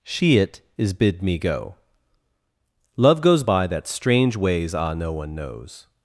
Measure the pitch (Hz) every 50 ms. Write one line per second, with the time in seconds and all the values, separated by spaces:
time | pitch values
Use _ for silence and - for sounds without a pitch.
0 | _ - - - 180 170 139 104 95 - - - _ _ _ - 113 101 92 -
1 | 113 104 87 87 95 95 87 78 - 90 73 60 52 50 92 _ _ _ _ _
2 | _ _ _ _ _ _ _ _ _ _ _ _ _ _ _ _ _ _ _ -
3 | 120 139 160 160 156 175 175 156 131 113 98 92 92 87 87 78 - - - -
4 | - 127 120 123 127 127 110 107 95 92 90 85 85 82 85 78 80 80 80 82
5 | 85 80 80 78 76 76 76 78 76 67 57 57 62 - - - - _ _ _